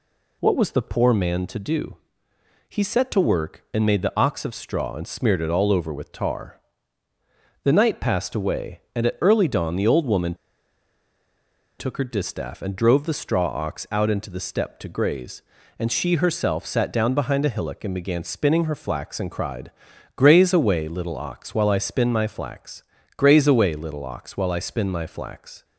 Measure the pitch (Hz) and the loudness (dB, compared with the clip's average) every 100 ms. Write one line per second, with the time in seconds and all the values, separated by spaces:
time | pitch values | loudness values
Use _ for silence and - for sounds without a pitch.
0 | _ _ _ _ 185 269 202 - - - | _ _ _ _ 0 2 0 0 -2 2
1 | 123 110 87 90 92 110 98 156 - - | 4 4 2 0 -4 -6 -4 -4 -4 -12
2 | _ _ _ _ _ _ _ - 202 240 | _ _ _ _ _ _ _ -4 0 0
3 | 254 202 143 87 80 - _ 110 107 104 | 2 2 2 2 0 -10 _ 0 2 2
4 | 95 107 131 - 127 - - 85 65 64 | 0 0 0 0 -10 -10 -6 -4 -4 -6
5 | 85 - 117 92 80 87 104 95 80 71 | -10 -2 0 2 2 2 2 2 0 -8
6 | 78 - 95 53 53 - _ _ _ _ | -10 -6 -6 -4 -10 -18 _ _ _ _
7 | _ _ _ _ _ _ 143 165 233 - | _ _ _ _ _ _ 2 4 2 0
8 | 123 92 - 107 98 73 52 - _ 113 | -2 -2 -2 -4 -2 -4 -6 -12 _ -2
9 | 117 - 180 226 165 113 82 90 101 156 | -2 2 2 4 2 0 0 0 2 2
10 | 143 98 87 85 _ _ _ _ _ _ | 2 0 0 -6 _ _ _ _ _ _
11 | _ _ _ _ _ _ _ _ 131 - | _ _ _ _ _ _ _ _ -6 -4
12 | 127 107 - - 62 - 95 95 113 139 | -2 -2 -4 -6 -8 -6 -8 2 4 4
13 | 147 147 - 101 85 60 78 - - 104 | 2 -6 -2 0 0 -2 -6 -6 -6 0
14 | 107 101 101 90 - - 85 _ 90 101 | 0 0 -4 -10 -6 -4 -4 _ -10 -2
15 | 104 69 62 - _ _ _ - 117 - | -2 -2 -8 -16 _ _ _ -6 -4 -2
16 | 175 165 175 - 104 80 - 120 107 117 | 0 0 0 0 -2 -2 -2 -2 0 0
17 | 113 131 117 139 143 107 78 69 101 92 | 0 0 0 0 0 -2 -4 -4 -4 -4
18 | 90 87 85 - 143 165 160 156 - 73 | -2 -4 -6 -2 2 2 0 -4 -4 -4
19 | 76 - 90 - 73 64 - _ - - | -6 -8 -6 -4 -6 -6 -12 _ -20 -20
20 | _ - 139 170 180 180 113 85 78 85 | _ 4 6 8 6 4 2 2 0 -4
21 | 87 67 71 60 - 110 104 98 - - | -4 -6 -8 -10 -6 0 2 2 0 0
22 | 120 117 107 - 65 53 - - _ _ | 0 0 -2 -4 -10 -10 -18 -20 _ _
23 | _ - 139 151 143 123 95 76 78 73 | _ 2 6 6 6 4 4 0 -6 -8
24 | 67 60 - - 92 87 - - 98 90 | -8 -10 -10 -4 -2 -2 -4 -2 -2 -2
25 | 80 - 58 - - - _ | -6 -8 -10 -12 -18 -20 _